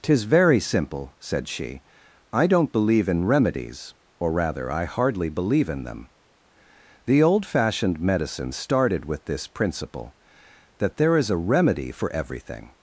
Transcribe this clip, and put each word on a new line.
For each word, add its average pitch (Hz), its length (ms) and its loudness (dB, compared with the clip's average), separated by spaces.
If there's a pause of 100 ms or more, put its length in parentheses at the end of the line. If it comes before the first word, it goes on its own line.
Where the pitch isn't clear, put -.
"'Tis 135 220 2
very 147 360 4
simple," 71 600 -4
said 69 280 -6
she; 67 340 -10 (500)
"I 135 160 2
don't 175 260 2
believe 107 360 4
in 87 160 2
remedies 85 680 0 (260)
or 85 120 0
rather 76 400 -2
I 82 140 -2
hardly 104 440 -2
believe 92 400 0
in 69 140 -6
them. 57 260 -12 (960)
The 143 180 4
old 190 220 4
fashioned 110 540 0
medicine 78 520 -2
started 120 540 0
with 76 200 -6
this 71 220 -6
principle 65 680 -6 (640)
that 98 200 -2
there 165 200 2
is 123 120 0
a 98 80 2
remedy 90 540 0
for - 220 -4
everything. 62 580 -8 (120)